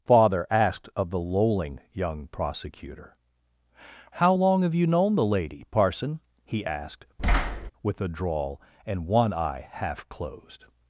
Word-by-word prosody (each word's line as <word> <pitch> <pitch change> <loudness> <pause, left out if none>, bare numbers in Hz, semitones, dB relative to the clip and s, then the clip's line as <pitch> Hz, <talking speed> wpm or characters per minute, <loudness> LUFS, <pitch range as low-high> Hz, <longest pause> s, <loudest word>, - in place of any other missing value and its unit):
father 110 -7 +7
asked 110 -4 +2
of 95 -3 -2
the 95 - -1
lolling 90 - 0
young 80 -6 -5
prosecutor. - - -8 1.0
"How 175 +2 +6
long 190 0 +5
have 175 -2 +1
you 170 0 +3
known 185 +5 +4
the - - +4
lady, 85 -9 -2
Parson?" 150 +5 +1 0.2
he 110 -2 -4
asked, 75 0 -7 0.8
with 100 -1 -2
a 95 - -2
drawl 80 -5 -4 0.2
and 90 -5 -5
one 110 +1 +4
eye 75 -6 -4
half - - -6
closed. - - -12
100 Hz, 140 wpm, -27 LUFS, 80-125 Hz, 1.0 s, father